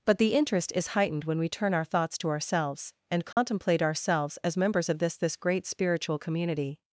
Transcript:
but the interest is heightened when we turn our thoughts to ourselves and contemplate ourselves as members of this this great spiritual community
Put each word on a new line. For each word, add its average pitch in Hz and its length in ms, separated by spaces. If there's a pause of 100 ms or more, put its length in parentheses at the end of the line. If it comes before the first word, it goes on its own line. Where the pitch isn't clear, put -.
but 208 120
the 220 160
interest 262 420
is 180 120
heightened 156 380
when 160 140
we 165 100
turn 196 240
our 160 120
thoughts 165 340
to 165 100
ourselves 151 640 (180)
and 175 140
contemplate 190 580
ourselves 156 600
as 175 140
members 190 320
of 156 100
this 170 160
this 165 200
great 185 320
spiritual 170 500
community 156 640 (200)